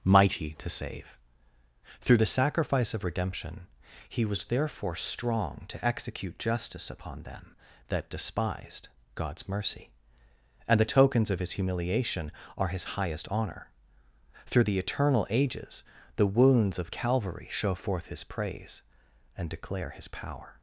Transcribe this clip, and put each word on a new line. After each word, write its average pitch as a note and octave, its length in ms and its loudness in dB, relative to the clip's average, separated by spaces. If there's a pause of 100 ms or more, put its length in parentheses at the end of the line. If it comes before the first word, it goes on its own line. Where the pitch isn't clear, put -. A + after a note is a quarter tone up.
"Mighty F#2+ 520 6
to - 120 -10
save," - 520 -6 (800)
through B2 180 6
the G#2+ 80 4
sacrifice C3+ 720 2
of G2+ 80 -4
redemption, F2 640 -4 (420)
He A#2 160 0
was G#2 200 -2
therefore B2 500 -2
strong A2+ 720 -2
to - 180 -10
execute - 540 -2
justice - 500 0
upon D2 340 -8
them - 320 -14 (340)
that E2+ 200 -2
despised - 800 -4 (260)
God's - 320 -4
mercy. - 440 -6 (760)
And A2+ 120 4
the A2 120 4
tokens C3 380 6
of F2+ 100 0
His F2+ 120 0
humiliation F#2 800 -2 (260)
are F#2+ 120 0
His F2+ 260 -4
highest F2 320 -2
honor; G#2+ 420 -4 (800)
through A#2+ 160 4
the G2 160 2
eternal C#3 500 2
ages - 540 -2 (320)
the G#2 120 4
wounds A2 520 6
of F2 140 -6
Calvary A#2+ 600 -2
show F#2+ 240 0
forth F2+ 320 -4
His - 160 -4
praise, - 600 -6 (540)
and E2 120 -4
declare D#2+ 400 -6
His - 180 -10
power. - 560 -10